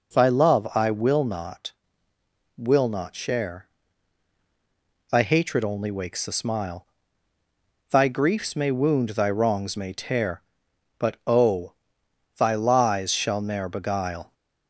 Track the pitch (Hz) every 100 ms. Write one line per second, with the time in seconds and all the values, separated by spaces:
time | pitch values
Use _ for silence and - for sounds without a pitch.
0 | _ 135 127 127 160 123 107 113 110 107
1 | 120 147 127 90 85 - - _ _ _
2 | _ _ _ _ _ - 117 143 123 101
3 | 87 - - 123 98 87 _ _ _ _
4 | _ _ _ _ _ _ _ _ _ _
5 | _ 120 110 160 165 127 107 101 104 98
6 | 90 - - - 120 113 95 87 _ _
7 | _ _ _ _ _ _ _ _ _ 135
8 | 135 127 147 214 - 151 143 127 147 143
9 | 113 107 101 101 113 98 98 107 95 92
10 | - 127 104 85 _ _ _ _ _ _
11 | 113 - - 120 120 92 90 _ _ _
12 | _ _ _ _ 113 110 113 127 117 101
13 | 95 - - 104 104 101 92 98 95 98
14 | 90 85 85 _ _ _